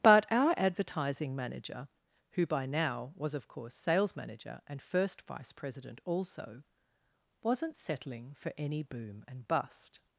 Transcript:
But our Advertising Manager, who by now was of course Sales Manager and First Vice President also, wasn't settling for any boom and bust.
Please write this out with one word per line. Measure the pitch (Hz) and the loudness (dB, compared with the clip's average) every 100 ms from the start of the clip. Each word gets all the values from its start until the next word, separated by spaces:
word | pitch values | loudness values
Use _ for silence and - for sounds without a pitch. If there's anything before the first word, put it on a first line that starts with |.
But | 220 214 - | 12 10 8
our | 233 294 - | 4 4 4
Advertising | 185 180 196 165 139 139 139 135 | 2 0 -4 -2 -2 -2 -4 -4
Manager, | 123 123 - 117 135 _ _ _ _ | -6 -6 -8 -10 -12 _ _ _ _
who | - 170 | -2 2
by | 147 131 | 0 0
now | 147 156 120 123 175 | 0 0 -2 -8 -4
was | 156 | -4
of | 139 - | -4 -8
course | - 117 | -12 -10
Sales | - - 170 208 - | -6 2 4 2 -2
Manager | 117 110 117 120 - | -10 -10 -10 -12 -10
and | 139 | -12
First | - 180 190 - | -2 0 0 -4
Vice | - 135 131 | -10 -10 -10
President | - 139 127 127 117 - | -10 -8 -8 -12 -10 -4
also, | 175 185 - - 117 - _ _ _ _ _ _ _ | -2 -4 -8 -12 -14 -18 _ _ _ _ _ _ _
wasn't | 226 247 320 - | -2 0 -2 -6
settling | - 143 135 117 123 | -6 -6 -6 -10 -12
for | 143 160 - | -8 -8 -4
any | 147 151 | -4 -4
boom | 143 123 110 101 - | -4 -8 -8 -12 -14
and | 131 117 | -14 0
bust. | 160 - - - - _ | 0 0 -12 -18 -20 _